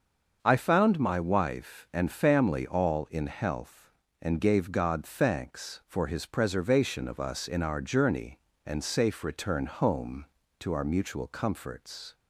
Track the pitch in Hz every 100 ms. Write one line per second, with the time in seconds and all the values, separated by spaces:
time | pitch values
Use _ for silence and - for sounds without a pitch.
0 | _ _ _ _ 113 131 - 170 220 170
1 | 110 90 87 98 78 64 - - - 85
2 | 87 - 151 143 117 69 65 90 90 76
3 | 73 80 73 - 101 64 62 - _ _
4 | _ _ 82 82 104 104 90 92 87 80
5 | - - 139 78 64 - - - _ 95
6 | 76 80 - - 107 92 87 135 127 -
7 | 64 60 67 - - 85 80 76 67 127
8 | 139 69 58 - _ _ - 76 - -
9 | 113 - 82 - - 76 67 - 123 71
10 | 60 65 71 _ _ _ - 78 71 90
11 | - 71 64 - 113 87 - 60 - -
12 | - _